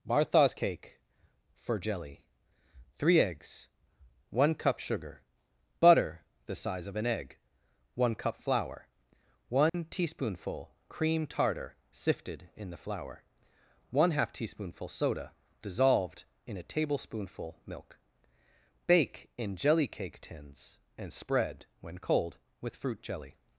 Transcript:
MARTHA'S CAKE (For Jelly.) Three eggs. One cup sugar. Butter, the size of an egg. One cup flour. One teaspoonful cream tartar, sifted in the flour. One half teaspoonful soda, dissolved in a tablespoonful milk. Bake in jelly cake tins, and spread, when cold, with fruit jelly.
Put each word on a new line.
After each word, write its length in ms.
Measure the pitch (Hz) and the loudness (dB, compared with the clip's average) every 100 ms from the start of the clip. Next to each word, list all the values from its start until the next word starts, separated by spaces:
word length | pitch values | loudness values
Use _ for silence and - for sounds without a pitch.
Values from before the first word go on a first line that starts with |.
MARTHA'S 520 | - 123 156 165 139 | 2 2 6 6 6
CAKE 480 | - 107 87 - _ _ _ _ _ _ | 4 -4 -4 -12 _ _ _ _ _ _
(For 240 | _ - 107 | _ -4 -2
Jelly.) 460 | 107 95 73 71 _ _ _ _ _ - - _ | -2 -4 -6 -12 _ _ _ _ _ -20 -20 _
Three 220 | 151 170 | 4 6
eggs. 480 | 101 73 - - - _ _ _ - _ _ | 4 -2 -12 -14 -16 _ _ _ -20 _ _
One 240 | 110 147 | 2 2
cup 260 | 160 139 - | 4 0 0
sugar. 440 | - 104 76 - _ _ _ _ _ _ | -2 -4 -4 -16 _ _ _ _ _ _
Butter, 420 | 170 147 85 82 _ _ - | 8 8 4 -6 _ _ -8
the 100 | 95 | -6
size 320 | 110 92 90 | -4 -4 -4
of 80 | 101 | -2
an 100 | 117 | -2
egg. 300 | 101 69 - _ _ _ _ _ - | -4 -6 -18 _ _ _ _ _ 0
One 200 | 120 113 | 0 2
cup 220 | 120 - | -2 -4
flour. 500 | - 123 76 67 - _ _ _ _ _ _ | -2 0 -2 -10 -16 _ _ _ _ _ _
One 340 | 127 156 175 165 | 2 2 2 -6
teaspoonful 840 | - 170 - 113 87 - 80 76 _ _ | -4 -4 -2 -4 -2 -6 -6 -10 _ _
cream 380 | - 160 160 156 | -2 0 0 -2
tartar, 500 | - 123 80 67 _ _ | 0 0 0 -8 _ _
sifted 560 | - - 147 - 78 82 - | -4 0 0 -4 -10 -14 -12
in 140 | 98 | -10
the 80 | 87 | -8
flour. 460 | - 98 67 - _ _ _ _ _ _ _ | -6 -6 -6 -12 _ _ _ _ _ _ _
One 220 | 131 175 | 2 2
half 200 | 147 120 | 2 -2
teaspoonful 560 | - 110 - 90 - 87 | -4 -8 -6 -8 -8 -10
soda, 460 | - 143 87 69 _ _ _ | 0 0 0 -6 _ _ _
dissolved 640 | 101 92 135 117 90 - - _ - | -8 2 4 4 2 -8 -20 _ -10
in 100 | 95 | -10
a 80 | |
tablespoonful 960 | - - 151 143 - 110 95 - 82 - - | -6 -4 -2 -2 -4 -6 -6 -8 -10 -10 -12
milk. 340 | 82 - - _ _ _ _ _ _ _ _ - | -12 -12 -20 _ _ _ _ _ _ _ _ 4
Bake 440 | 180 113 - - - | 4 4 -4 -16 -8
in 220 | 104 92 | -6 0
jelly 300 | 143 165 139 | 2 2 0
cake 340 | - 92 - | -4 -10 -10
tins, 580 | - 78 71 71 - - _ - | -14 -14 -14 -16 -18 -20 _ -12
and 140 | 92 | -10
spread, 540 | - - 131 87 71 - _ | -10 -2 0 0 -6 -18 _
when 160 | 85 85 | -12 -10
cold, 400 | - 139 85 - _ _ | 0 0 0 -8 _ _
with 120 | 120 | -10
fruit 280 | - 135 113 | -6 -6 -6
jelly. 340 | - 87 69 _ _ | -8 -8 -10 _ _